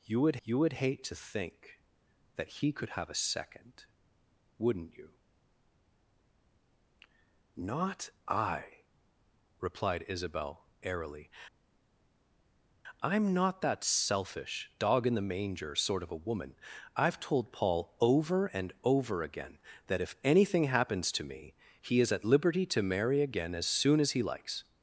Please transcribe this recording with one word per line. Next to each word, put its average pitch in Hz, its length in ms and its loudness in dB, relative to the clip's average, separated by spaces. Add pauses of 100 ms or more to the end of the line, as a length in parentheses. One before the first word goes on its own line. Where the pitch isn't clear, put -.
You 110 180 0
would 151 200 4
you 113 180 0
would 160 160 2
hate 135 300 -2
to - 120 -8
think - 680 -8 (540)
that - 240 -8
he 147 120 2
could - 180 -6
have 87 200 -4
a - 120 -4
second, - 640 -8 (760)
wouldn't 95 340 0
you?" - 240 -20 (2500)
"Not 143 540 -4 (180)
I," 95 560 -4 (760)
replied 90 460 -2
Isabel 82 640 -6 (160)
airily. 80 480 -6 (1700)
"I'm 196 320 2
not 185 280 2
that 127 200 0
selfish, - 960 -2
dog 113 260 4
in 120 120 2
the 98 120 0
manger 90 460 -4
sort 95 300 0
of 82 80 -8
a 80 100 -6
woman! 85 320 -4 (420)
I've 160 220 2
told 127 340 -2
Paul 87 480 0
over 156 460 4
and 95 260 -6 (120)
over 123 400 2
again 73 340 -10 (300)
that 92 120 2
if 90 220 -4
anything 170 420 6
happens 123 460 0
to - 140 -6
me 69 320 -12 (260)
he - 160 2
is 120 140 4
at 95 120 -2
liberty 160 420 4
to 110 180 0
marry 107 360 2
again 98 320 -2
as 85 140 -4
soon 151 340 4
as 143 120 2
he 127 100 0
likes. - 420 -6 (180)